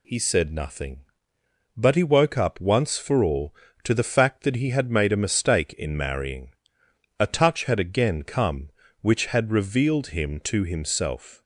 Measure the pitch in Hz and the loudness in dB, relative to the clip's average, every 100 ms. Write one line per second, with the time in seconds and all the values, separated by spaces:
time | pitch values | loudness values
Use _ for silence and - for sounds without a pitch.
0 | _ 120 - 92 78 80 69 - 69 65 | _ -4 0 2 0 -4 -8 -8 -10 -12
1 | - _ _ _ _ _ _ - 123 147 | -20 _ _ _ _ _ _ 0 2 2
2 | 170 143 147 - 90 - 95 110 147 - | 4 4 4 2 -2 0 2 2 2 -6
3 | - 139 92 71 73 _ - _ - 117 | 0 2 2 0 -4 _ -20 _ -2 0
4 | - - 131 _ 139 127 135 131 127 113 | 2 2 2 _ -4 -2 -2 -2 0 2
5 | 104 104 101 - - 110 - - 76 76 | 2 2 0 0 2 2 0 -8 -6 -4
6 | 69 67 67 65 64 _ _ _ _ _ | -4 -4 -6 -8 -14 _ _ _ _ _
7 | _ _ 104 - 165 - - 110 90 110 | _ _ -2 4 2 2 -2 -2 -2 0
8 | 117 80 73 - 101 69 71 _ _ _ | 0 -2 -4 -2 -2 -2 -12 _ _ _
9 | 104 113 - 123 110 110 98 120 151 151 | 0 0 0 -2 2 0 0 0 2 0
10 | 131 82 73 76 - 107 90 87 73 - | -2 -4 -4 -4 -2 -2 -2 -4 -4 -4
11 | 76 62 - - | -4 -6 -12 -20